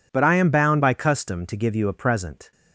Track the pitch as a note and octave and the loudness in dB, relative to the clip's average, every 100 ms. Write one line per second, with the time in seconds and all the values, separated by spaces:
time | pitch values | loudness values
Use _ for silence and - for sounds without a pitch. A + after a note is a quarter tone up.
0 | _ C3+ D3 F3+ F3+ D3 D3+ D3+ C#3 B2 | _ 0 2 4 4 2 2 2 0 0
1 | D#3 C#3+ - F2+ F2 G2+ A2+ G#2+ G2+ F#2+ | -2 -2 -4 -8 -6 -4 -4 -2 -4 -2
2 | B2+ A2+ F2 B1+ - _ _ | -2 -2 -6 -14 -20 _ _